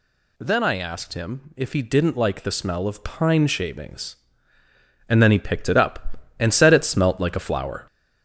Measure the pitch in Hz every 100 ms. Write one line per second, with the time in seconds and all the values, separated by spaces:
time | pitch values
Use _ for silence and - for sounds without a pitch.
0 | _ _ _ _ 120 226 208 95 87 82
1 | - - 87 131 - - 131 151 113 135
2 | 165 123 110 - 101 - 98 87 101 101
3 | - - 160 160 147 - 87 76 50 -
4 | - - _ _ _ _ _ _ _ _
5 | _ 113 110 104 - - - 92 107 -
6 | - - - - 113 - 160 160 - -
7 | 92 - 87 - - 73 67 60 - _
8 | _ _